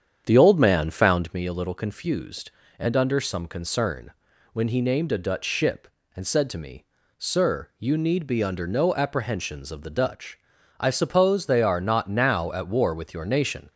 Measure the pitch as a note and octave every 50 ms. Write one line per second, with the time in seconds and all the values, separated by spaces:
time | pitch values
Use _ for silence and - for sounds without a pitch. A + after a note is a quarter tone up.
0 | _ _ _ _ _ - A2 B2 D3 G3 G#3 D#3+ B2+ G2+ F#2 E2 D#2 D#2+ - -
1 | A2+ F#2+ F2+ F2 F2 - - F2+ F2+ F2+ F2 F2 F2 F2 F2 - A2 G#2 - -
2 | - E3+ C#3+ E2+ C2 - - - - - _ _ _ _ _ - - A#2 A#2 C3
3 | C3 C3 C#3 C#3 - - - F2+ E2+ E2+ - F2 E2+ - - A#2+ A#2 G2 C#2+ B1+
4 | A1+ - _ _ _ _ _ _ _ _ _ A2+ A2+ A2+ A#2 B2+ B2 B2+ B2+ D3
5 | E3+ D3+ B2 F#2+ F2 G2 F#2 - - - - - D#3 C#3+ - - _ _ _ _
6 | _ _ _ F#2+ F#2+ - - D3+ C#3+ C3 - E2+ D2+ C2+ B1+ - _ _ _ _
7 | _ _ _ _ - - - F3+ F#3 C#3 E2 C#2 C2 _ _ _ G#2 B2 D3+ D#3+
8 | D#3+ E3 F3 F#3 D#3 C3 B2 A2+ G#2 F#2+ F#2 F2 F2 E2+ G2+ B2+ D#3+ F#3 - -
9 | C#3+ C#3 - C#3 G#2+ B2 A2+ F2+ - - D#2+ C#2+ C#2 D2 D#2 C#2+ C#2+ D#2 D#2 -
10 | B2+ - - - - - - _ _ _ _ _ _ _ _ _ - C3 C3 -
11 | E3+ - - F3+ F#3 F#3+ G3 G3 - - C3 A#2+ A2+ G2+ F2+ F2 F2+ G#2+ A2+ A2+
12 | - G2 G2+ A#2 B2+ C3+ A#2 F2+ E2+ E2+ F2 F#2 F2 F2+ G2+ - F#2 F2 D#2+ D#2+
13 | D#2 - - E2 D#2+ G2 B2 D3 C#3 - - - - - _